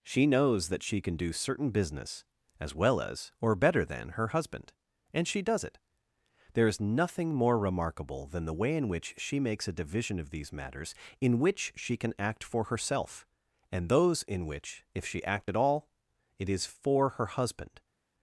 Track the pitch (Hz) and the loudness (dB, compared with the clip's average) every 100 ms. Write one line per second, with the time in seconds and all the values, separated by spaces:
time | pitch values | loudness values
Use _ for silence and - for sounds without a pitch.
0 | - 127 147 131 143 107 82 92 - 104 | 0 4 6 6 6 4 0 -2 0 -2
1 | 92 82 85 80 - 131 139 104 87 73 | 0 -2 -2 -2 -4 -2 0 2 0 -2
2 | - - _ _ _ _ 73 76 107 107 | -10 -14 _ _ _ _ -8 2 2 4
3 | 50 58 - _ 113 101 147 170 151 65 | 0 -8 -12 _ 0 4 4 4 0 -4
4 | 57 90 - 160 160 - - _ _ _ | -8 -4 -2 -2 -4 -12 -14 _ _ _
5 | _ 156 170 208 190 226 - _ _ _ | _ -4 -2 -2 0 -2 -4 _ _ _
6 | _ _ _ _ _ - 113 98 104 120 | _ _ _ _ _ 4 4 4 0 2
7 | 175 - 165 143 120 120 98 90 82 - | 0 0 -2 2 4 4 2 2 -2 -4
8 | 69 67 69 87 80 80 110 160 120 85 | -8 -8 -6 -4 -2 0 0 0 0 -2
9 | - - - 139 127 107 - 85 73 104 | -4 -10 -4 -2 -2 -2 -4 -4 -4 -2
10 | 120 95 71 80 71 73 67 69 80 - | -2 -4 -4 -8 -8 -10 -10 -10 -12 -12
11 | - - 131 120 170 202 - - - 120 | -20 0 2 4 4 2 -6 -8 -6 -4
12 | 113 - 101 107 - 117 107 113 - 139 | -4 -2 -4 -4 -4 -2 -2 -4 -2 -2
13 | - - - _ _ _ _ 92 85 131 | -4 -12 -20 _ _ _ _ -4 4 6
14 | 180 160 - 95 80 71 - - _ 92 | 6 2 -2 -4 -4 -6 -10 -18 _ -8
15 | - 85 - 101 - 101 139 147 _ _ | -6 -4 -2 -2 -2 2 2 2 _ _
16 | _ _ _ _ 98 95 - - 139 139 | _ _ _ _ -2 -2 -4 -4 2 4
17 | 135 - 110 - 123 - - - _ _ | 4 0 -4 0 -2 -4 -16 -16 _ _
18 | _ _ | _ _